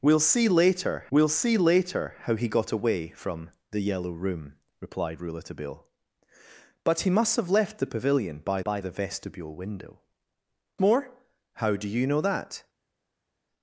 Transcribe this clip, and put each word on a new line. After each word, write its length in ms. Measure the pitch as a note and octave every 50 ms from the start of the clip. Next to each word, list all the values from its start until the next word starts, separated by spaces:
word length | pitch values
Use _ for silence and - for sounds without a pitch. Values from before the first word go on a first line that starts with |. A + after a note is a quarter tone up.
| -
"We'll 160 | D3 D#3 D#3
see 300 | - - - A#3+ A#3 A3
later 560 | F#3 E3 F3 F#3 F3+ - - G2 D#2+ C#2+ - -
we'll 160 | C3+ D3 D3+ D3+
see 300 | D3 - - A#3+ A3+ G#3
later 560 | F3+ E3 F3 F#3 F3+ F#3 - F#2 D#2+ C#2 - -
how 160 | - - A2+
he 100 | G2+ A#2+
got 240 | A2 A2+ A#2 G#2+ -
away 380 | A#2 G#2 G#2+ A#2 G#2 F2+ D#2+ D2+
from 420 | - - - G2 E2+ E2 E2 E2 _ _ _ _
"The 80 | - G#2
Yellow 320 | G2 G2+ F#2+ F#2 F2+ F2+
Room"," 460 | E2+ E2 F2+ G2 F2+ E2 D2+ C#2+ C#2 _ _ _ _ _
replied 440 | - - - F#2+ F2 D#2+ E2 D2+
Rouletabille, 680 | F2 E2+ D#2+ E2 - - E2 D2 D2+ C#2+ C#2 D#2+ _ _ _ _ _ _ _ _ _ _ _ - - - - - - _ _ _ _
"but 160 | D#3 E3 -
he 100 | - F#3+
must 260 | F3+ G#3 A#3 - -
have 120 | - F#3 E3+
left 300 | F#3+ G#3+ G#3 - - -
the 80 | C3+
pavilion 540 | B2 - A2+ A2 C#3 C#3+ C3+ G#2+ E2+ D2+ D2
by 200 | - - G2 F#2+
by 180 | F#2 G#2 G#2 G#2
the 140 | F#2 F#2
vestibule 640 | F2+ - G2+ F#2 - - - G2 F2 F2+ E2 D#2 D#2
window." 460 | E2 F#2 G#2 G#2 F#2 - - - _ _ _ _ _ _ _ _ _ _ _ _ _ _ _ _ -
"More, 320 | F#3+ G3+ A3+ C#4 C#4 - - _ _ _ _ _ _ _ _
how 240 | - A2+ G#2+ G#2 G2
do 100 | G#2 G2+
you 180 | G#2 A#2+ B2+
know 140 | C3+ C#3+ D3+
that?" 440 | E3 G3+ F#3 A2 - - - - - _ _ _ _ _ _ _ _ _ _ _ _ _ _ _ _ _ _ _